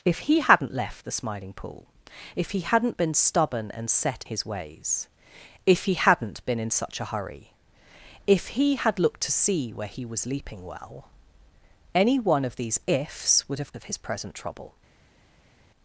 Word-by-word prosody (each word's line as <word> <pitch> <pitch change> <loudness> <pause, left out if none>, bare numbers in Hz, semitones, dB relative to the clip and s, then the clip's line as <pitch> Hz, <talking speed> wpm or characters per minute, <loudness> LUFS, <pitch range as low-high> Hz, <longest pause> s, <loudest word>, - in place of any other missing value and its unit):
If 175 -3 +1
he 305 +3 +3
hadn't 300 - +6
left - - -6
the - - -9
Smiling 100 -4 -6
Pool, - - -14 0.5
if 175 - -3
he 195 -2 -2
hadn't 230 +7 +1
been 165 -2 0
stubborn 125 - +2
and 115 0 -9
set - - +1
his - - -5
ways, 75 0 -4 0.6
if 185 -2 +5
he 190 -2 +1
hadn't 160 - +3
been 120 -2 -2
in 110 0 -4
such 105 - -2
a - - -5
hurry, - - -8 0.7
if 200 -3 +4
he 280 +3 +1
had 220 -5 0
looked 175 - +1
to 140 - +1
see 145 - +2
where 105 -1 -8
he 125 +3 -10
was 115 -1 -4
leaping 125 -8 -8
well, 85 - -15 0.8
any 225 +10 +4
one 155 - +2
of 125 0 -7
these 115 -3 -1
ifs 140 +4 +3
would 140 - -4
have 145 - -8
of - - -14
his - - -5
present - - -8
trouble. - - -12
140 Hz, 175 wpm, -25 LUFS, 115-190 Hz, 0.8 s, hadn't